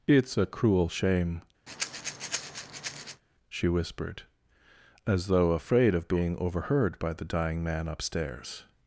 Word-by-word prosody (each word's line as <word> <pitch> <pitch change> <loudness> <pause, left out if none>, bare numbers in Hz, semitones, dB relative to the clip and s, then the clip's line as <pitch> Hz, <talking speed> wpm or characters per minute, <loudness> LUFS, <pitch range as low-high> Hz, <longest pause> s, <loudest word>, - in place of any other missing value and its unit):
'It's 130 -3 +6
a 100 -4 +3
cruel 95 -4 +3
shame!' 90 -3 0 2.1
she - - -2
whispered, 85 -1 -2 0.8
as 90 0 +1
though 90 -3 +5
afraid 105 - +4
of 85 0 -2
being 85 -1 0
overheard 90 +11 0
by 85 0 -3
the 80 - -9
dying 80 0 -2
man 80 -1 -3
upstairs. 75 -3 -5
85 Hz, 115 wpm, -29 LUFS, 85-95 Hz, 2.1 s, It's